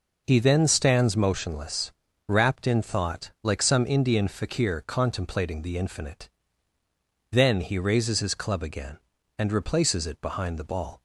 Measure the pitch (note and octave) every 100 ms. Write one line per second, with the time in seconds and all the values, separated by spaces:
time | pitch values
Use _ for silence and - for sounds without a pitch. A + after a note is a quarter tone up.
0 | _ _ - B2 B2+ D3 D#3 - C#3 B2+
1 | B2 G2+ G2 F2+ F#2 D2+ D2+ - - _
2 | _ _ - G#2 A#2+ - B2+ A#2 - G#2
3 | E2+ - - _ A2 G2+ - C3 B2 C#3
4 | B2+ A2 G2 - G#2+ - A2+ D#2+ - -
5 | B2 G#2+ F2+ - E2+ D#2 E2+ F2 F#2 -
6 | D2 - - _ _ _ _ _ _ _
7 | _ _ _ A2+ C3 G2 E2 G2 F#2+ A#2
8 | A2+ G#2 G2+ - - F#2+ D#2+ D2+ C#2+ D#2
9 | _ _ _ - G#2 G#2+ - D#3+ E3+ F#2
10 | D#2+ D2 D#2+ - F2+ D#2+ D2+ F2+ D2+ -